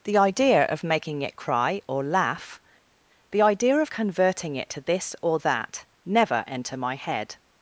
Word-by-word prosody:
The 210 0 +1
idea 205 +6 +5
of 155 - -4
making 155 -3 -2
it - - -5
cry 175 +12 -1
or 135 +1 -3
laugh, 175 +7 -1 0.7
the 210 +1 +3
idea 225 +6 +4
of 310 -1 0
converting 185 -7 0
it 130 - -6
to 145 - -8
this 175 +6 -2
or 160 -1 +1
that, - - -2 0.2
never 220 +2 +2
enter 130 0 -7
my 130 0 -4
head. 140 - -6
180 Hz, 165 wpm, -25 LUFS, 145-205 Hz, 0.7 s, idea